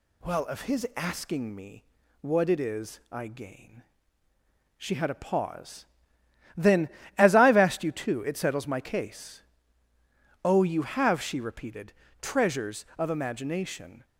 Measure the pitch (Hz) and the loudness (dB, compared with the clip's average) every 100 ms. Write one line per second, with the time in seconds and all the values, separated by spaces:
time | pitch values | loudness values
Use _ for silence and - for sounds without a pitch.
0 | _ _ 170 175 135 139 - 269 233 - | _ _ -6 -4 -4 -8 -4 -4 -4 -6
1 | 170 - - 151 113 98 98 110 _ _ | -6 -6 -6 -6 -6 -10 -14 -18 _ _
2 | _ _ 139 165 170 165 123 107 110 - | _ _ -2 0 2 0 0 -4 -8 -16
3 | _ 120 113 123 98 - - 113 _ _ | _ -12 -12 -14 -16 -18 -20 -20 _ _
4 | _ _ _ _ _ _ _ _ - 143 | _ _ _ _ _ _ _ _ -6 -2
5 | 151 131 - 160 107 - - - - _ | -2 -4 -4 -2 -2 -10 -18 -20 -20 _
6 | _ _ _ _ _ - 190 185 156 - | _ _ _ _ _ 2 4 6 2 -8
7 | - - 196 214 254 208 185 - 160 - | -12 6 8 10 8 8 6 2 -6 -4
8 | - 135 117 147 151 139 139 131 - 208 | -2 -2 -4 -2 -2 -2 -4 -6 -4 -6
9 | 104 - - - _ _ _ _ _ _ | -6 -12 -20 -20 _ _ _ _ _ _
10 | _ _ _ _ 175 190 185 165 139 254 | _ _ _ _ 4 4 4 0 -2 0
11 | 262 170 - 143 113 - 117 107 104 _ | 2 2 -2 -6 -6 -10 -12 -12 -16 _
12 | _ _ - 277 214 131 107 107 - - | _ _ -4 0 0 -2 -6 -8 -16 -6
13 | 160 156 131 117 135 175 185 - 87 92 | -4 -2 -4 -6 -4 -4 -6 -10 -16 -20
14 | _ | _